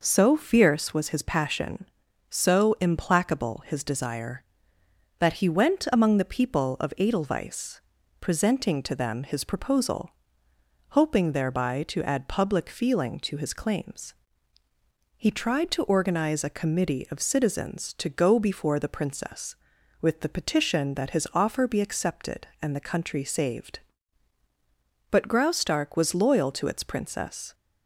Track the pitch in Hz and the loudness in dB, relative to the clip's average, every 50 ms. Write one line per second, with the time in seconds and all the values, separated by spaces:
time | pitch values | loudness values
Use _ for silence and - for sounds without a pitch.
0 | - - - - 190 247 302 302 - - - 233 214 160 143 156 - - - 156 | -2 2 4 6 6 6 6 2 2 2 6 8 8 8 6 2 -4 -4 -4 -4
1 | 151 - - 147 - - - 165 151 143 - - - - - - 190 _ _ _ | -2 -2 -4 -6 -4 -2 -2 -2 0 -2 -4 -6 -6 -6 -6 -10 -12 _ _ _
2 | _ _ _ _ _ _ - - - 185 180 196 214 220 214 - 185 175 170 156 | _ _ _ _ _ _ -6 0 2 4 4 6 4 4 2 2 2 0 0 0
3 | - - 190 175 180 - 165 139 127 113 110 - - - 160 143 - - 139 - | 2 2 2 2 4 0 -4 -2 -2 -6 -6 -8 -8 -6 -6 -6 -4 -4 -4 -4
4 | 131 120 117 117 113 117 123 127 _ _ _ _ _ _ _ _ _ _ _ _ | -4 -6 -6 -6 -8 -8 -10 -12 _ _ _ _ _ _ _ _ _ _ _ _
5 | _ _ _ _ 170 165 160 - 196 175 156 175 240 330 392 370 - - - 233 | _ _ _ _ 2 2 2 2 0 2 4 4 4 4 2 0 -2 2 4 4
6 | 220 214 214 202 185 - - - 254 - - 151 135 131 131 - - 143 - - | 6 6 6 4 2 0 0 0 0 2 2 0 0 0 -2 -4 -4 -6 -2 0
7 | 190 220 240 180 151 127 - 57 - - - - - - - - _ _ _ _ | 0 2 2 0 -2 -2 -4 -4 -4 -8 -10 -12 -12 -12 -14 -18 _ _ _ _
8 | _ _ _ _ - - 170 147 - 214 262 254 - 208 156 139 131 - 139 135 | _ _ _ _ -2 -2 0 2 4 2 2 2 0 0 0 0 -2 -4 -4 -2
9 | 127 117 110 120 139 - - - - - - 185 - - 277 269 226 - - - | -2 -2 -2 -6 -6 -6 -6 -6 -4 -4 -6 -6 -2 0 0 2 2 0 -4 -6
10 | - - _ _ _ _ _ _ _ _ _ _ _ _ _ _ _ _ - 277 | -8 -14 _ _ _ _ _ _ _ _ _ _ _ _ _ _ _ _ 4 4
11 | 311 302 - 208 175 160 135 139 131 131 127 131 123 123 127 139 160 - - 180 | 4 6 4 2 2 2 2 0 -2 0 0 -2 -2 -2 -2 -4 -6 -4 -4 -4
12 | - - 143 131 135 - - - 196 196 208 175 - - - - 240 254 262 185 | -2 0 -2 -2 -4 -4 -2 -2 0 2 2 0 0 -2 -6 -2 0 0 2 2
13 | 135 117 - 151 - - - 143 147 - - - - 220 208 - - - - - | 0 -2 -4 -8 -8 -8 -6 -6 -6 -6 -8 -4 -2 -2 -2 -2 -4 -8 -14 -16
14 | - - _ _ _ _ _ _ _ _ _ _ _ _ _ _ _ _ _ _ | -16 -18 _ _ _ _ _ _ _ _ _ _ _ _ _ _ _ _ _ _
15 | _ _ _ _ - 214 208 - - 233 247 294 349 370 - - - - 196 190 | _ _ _ _ 0 0 0 0 -2 0 0 0 0 0 -2 -2 0 2 2 2
16 | 180 190 175 165 160 156 156 147 - 151 _ - - 160 156 180 185 - 143 131 | 2 2 0 0 0 -2 -2 -2 -4 -6 _ -2 -2 0 2 2 2 0 -2 -4
17 | - - 151 - - - - 269 254 202 - - - - - - - - - - | -4 -8 -8 -6 -4 0 2 2 2 2 0 -2 -6 -8 -10 -10 -12 -12 -10 -8
18 | - 165 139 - 170 185 220 240 208 202 185 - - 156 147 147 - 143 - - | -8 -6 0 4 6 6 6 4 4 0 -2 0 0 0 0 0 -2 -4 -4 -4
19 | 151 143 139 - - - - - - - - _ _ _ _ _ _ _ _ _ | -4 -4 -4 -8 -10 -10 -10 -12 -14 -14 -14 _ _ _ _ _ _ _ _ _
20 | - 160 156 _ - 151 - 190 - - - 320 302 - - 156 139 139 139 - | 0 0 0 _ -6 -6 -6 -6 -6 0 0 0 2 2 0 0 0 -2 -2 -4
21 | 135 - - 160 - - - 170 196 220 - - 262 240 - 202 202 - - - | -6 -2 -2 -2 -2 0 0 0 0 2 2 0 0 2 2 0 0 -2 -4 -4
22 | - 175 - _ - - - - - - _ _ - 151 143 143 _ - - 165 | -4 -4 -4 _ -8 -8 -8 -8 -12 -20 _ _ -4 -4 -4 -4 _ -4 -4 -4
23 | 170 - - 147 139 - - - 151 127 117 117 - - - - _ _ _ _ | -4 -2 -4 -4 -4 -2 -2 0 0 -2 -2 -6 -10 -14 -18 -18 _ _ _ _
24 | _ _ _ _ _ _ _ _ _ _ _ _ _ _ _ _ _ _ _ _ | _ _ _ _ _ _ _ _ _ _ _ _ _ _ _ _ _ _ _ _
25 | _ _ - 202 - 208 226 233 277 320 349 - - - 160 147 147 - - 165 | _ _ 2 2 2 2 0 2 2 2 0 -2 -2 0 0 -2 -2 -2 0 0
26 | 165 - - 180 202 262 285 208 135 135 135 - - 147 - - - - - - | 0 0 2 2 2 4 4 2 2 0 -2 -4 -4 -4 -4 -6 -8 -6 -6 -6
27 | - - - - - - - - - - _ _ _ _ _ _ _ | -6 -6 -6 -8 -8 -8 -8 -14 -14 -16 _ _ _ _ _ _ _